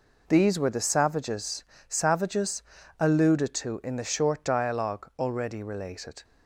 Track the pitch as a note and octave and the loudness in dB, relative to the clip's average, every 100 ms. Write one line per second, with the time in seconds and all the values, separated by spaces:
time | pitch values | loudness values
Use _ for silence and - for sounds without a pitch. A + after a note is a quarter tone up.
0 | _ _ _ D#3+ G3+ F3 C#3 A#2 - D3+ | _ _ _ 4 6 2 -2 -2 0 2
1 | D3 D#3 B2+ G#2+ - - _ - _ - | 2 0 -4 -6 -6 -10 _ -20 _ 0
2 | D#3 E3+ F#3+ G3+ G3+ - _ - - - | 2 2 0 -2 -4 -6 _ -20 -20 0
3 | D#3 D#3 D#3+ D#3 C3+ - B2 A2+ B2+ B2 | 2 4 6 4 2 -4 -6 -6 -6 -6
4 | A2+ - D3+ D3+ - B2 A#2+ A#2 A2 G2+ | -6 0 0 0 0 0 0 0 -2 -4
5 | - - B2+ A#2+ A#2+ A2+ G#2+ G2+ F#2+ F#2 | -10 -4 -4 -2 -4 -6 -6 -6 -8 -10
6 | - - _ _ | -14 -16 _ _